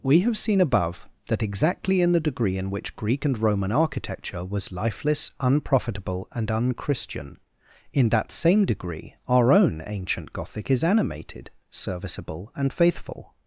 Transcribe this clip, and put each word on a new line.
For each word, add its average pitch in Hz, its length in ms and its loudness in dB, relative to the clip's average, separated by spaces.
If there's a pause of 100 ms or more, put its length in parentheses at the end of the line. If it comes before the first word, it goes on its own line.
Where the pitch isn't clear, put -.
We 143 180 4
have 220 140 0
seen 202 260 2
above, 95 460 0 (180)
that - 160 -2
exactly 147 580 0
in 175 140 4
the 165 80 4
degree 113 340 0
in 95 140 -2
which - 260 -6
Greek 123 320 0
and 139 100 2
Roman 104 360 0
architecture 107 760 -2
was 98 260 -2
lifeless, 110 680 -2
unprofitable, 120 960 0
and 110 180 -2
unchristian, 113 880 -2 (540)
in 123 160 4
that 110 220 0
same 202 320 4
degree 90 520 -4 (120)
our 123 240 4
own 139 360 4
ancient 92 460 -6
Gothic - 360 -8
is 131 140 2
animated, 160 680 -2 (220)
serviceable, 87 840 -4
and 139 160 0
faithful. - 600 0 (140)